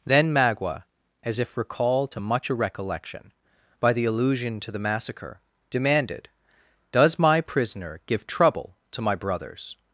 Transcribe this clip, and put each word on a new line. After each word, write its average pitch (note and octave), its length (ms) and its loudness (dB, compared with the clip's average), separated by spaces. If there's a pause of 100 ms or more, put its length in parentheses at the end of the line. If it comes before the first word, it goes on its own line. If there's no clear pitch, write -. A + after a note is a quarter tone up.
Then D3+ 280 4
Magua, A2+ 500 0 (400)
as A2+ 160 -2
if - 180 -4
recalled B2+ 560 -2
to - 100 -12
much A2 320 -2
a C3+ 40 0
recollection, F#2+ 800 -6 (480)
by A#2+ 120 4
the A#2 120 0
allusion A#2+ 560 0
to G#2 120 -10
the G#2 60 -8
massacre, G#2 640 -6 (300)
demanded: C3 580 0 (640)
"Does D3 260 4
my D#3+ 220 4
prisoner G2 680 -4
give A#2 200 -2
trouble - 500 2 (140)
to - 100 -8
my G#2 140 2
brothers?" F2 600 -6 (160)